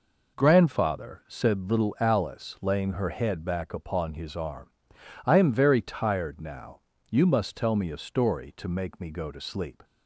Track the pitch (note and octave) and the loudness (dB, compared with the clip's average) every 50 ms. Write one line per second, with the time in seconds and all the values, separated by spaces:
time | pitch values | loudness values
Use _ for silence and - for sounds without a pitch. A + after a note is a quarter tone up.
0 | _ _ _ _ _ _ _ - C3+ D3 E3 F#3 F3 C#3+ - - F#2 D#2 D2 - | _ _ _ _ _ _ _ 2 6 8 8 8 6 6 4 0 0 0 0 -4
1 | - - - - _ _ - - - A#2 G#2 G2 F#2 F#2+ A2+ A2+ G#2+ G#2 - - | -8 -16 -16 -20 _ _ -6 0 2 2 2 2 0 0 2 2 2 0 0 0
2 | A#2 A2+ A2+ G#2 E2+ C#2 B1+ - - - - - G2 F#2+ G2 G2+ G2 G2 F#2 F#2+ | 0 2 2 2 0 -2 -8 -12 -16 -18 -14 -6 -2 0 0 0 0 -2 -2 -2
3 | G2 E2+ - - A#2+ A2 F#2+ D#2+ D#2+ F2+ F2 E2+ F2 _ - - _ - - F2+ | -4 -4 -4 -2 -4 -4 -4 -4 -4 -4 -4 -4 -6 _ -10 -12 _ -4 -4 -4
4 | E2+ D#2+ D#2 D#2 E2 D#2 - E2+ D#2+ D#2 - B1 - _ _ _ _ _ _ - | -2 -4 -6 -8 -10 -10 -8 -8 -8 -6 -8 -12 -16 _ _ _ _ _ _ -20
5 | - - - - - B2 C#3+ F#3 F#3+ D3 A2+ A2+ C#3 D3 C#3 A#2+ - - - - | -20 -20 -20 -6 2 4 6 6 6 6 4 4 4 4 4 2 0 -4 -8 -4
6 | A#2+ A2 G2+ F#2+ E2+ D2+ D2+ D#2 D#2 D#2 C#2+ C2 A2+ A2+ - _ _ _ _ _ | -2 -2 0 -2 -4 -6 -8 -10 -12 -12 -12 -14 -16 -18 -20 _ _ _ _ _
7 | _ _ A2 A#2 F3+ F#3 D3 A#2 G2 - - - - A2+ A2 G#2 F#2 E2+ D2+ D2 | _ _ 2 2 4 4 4 2 0 -4 -6 -2 -2 0 0 0 -2 -2 -6 -10
8 | - - _ C3 B2 A2+ F2+ C#2 - - _ - - F#2 F2 F#2 F#2+ F2+ - _ | -12 -6 _ 0 0 0 0 -2 -6 -14 _ -10 -6 -4 -4 -4 -4 -6 -8 _
9 | F2+ E2 D#2 F2 D#2+ D2+ C#2 C#2 - - - G2 F2 C#2+ B1+ _ - _ _ _ | -10 -8 -6 -6 -8 -8 -8 -12 -14 -8 -6 -6 -6 -6 -8 _ -20 _ _ _
10 | _ | _